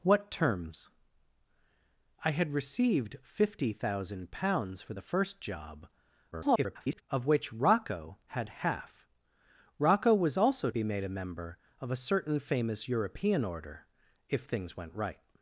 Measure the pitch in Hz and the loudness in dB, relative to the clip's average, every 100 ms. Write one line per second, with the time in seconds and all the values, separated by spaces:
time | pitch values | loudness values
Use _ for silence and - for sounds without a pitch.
0 | 175 202 202 - 156 92 82 - - _ | 6 4 2 2 2 2 -4 -12 -20 _
1 | _ _ _ _ _ _ _ _ _ _ | _ _ _ _ _ _ _ _ _ _
2 | _ _ 160 147 160 143 - - 247 170 | _ _ -2 0 0 0 -2 0 2 2
3 | 107 - - - 208 - 120 104 113 101 | -2 -10 -14 0 0 2 -2 0 -2 -2
4 | 90 95 90 - 190 175 95 92 - 101 | -4 -6 -8 -4 0 0 -2 -8 -8 -10
5 | - 180 196 - - 85 78 76 82 _ | -2 0 0 -4 -8 -8 -10 -16 -18 _
6 | _ _ _ 82 277 254 127 - - - | _ _ _ -4 2 2 2 -2 -6 -6
7 | _ 135 127 151 - 110 147 233 - 87 | _ -2 2 2 0 0 4 4 0 -8
8 | 80 92 _ 131 107 - 170 92 - - | -8 -16 _ -6 -6 -4 -4 -4 -10 -20
9 | _ _ _ _ _ _ _ _ 147 196 | _ _ _ _ _ _ _ _ 4 6
10 | 240 214 165 139 233 - 123 113 107 101 | 6 6 4 4 2 4 0 0 0 -2
11 | 95 95 92 85 85 85 _ _ 127 127 | -2 -4 -4 -6 -8 -12 _ _ -6 -4
12 | - 196 - 147 - 131 113 107 - 120 | 0 0 0 -2 0 0 0 -2 -2 -2
13 | 98 - 202 185 104 82 73 76 _ _ | -2 -2 0 2 0 -4 -10 -16 _ _
14 | _ _ _ - - 110 90 - 82 87 | _ _ _ -6 -2 -4 -4 -8 -10 -6
15 | 101 - _ _ | -6 -6 _ _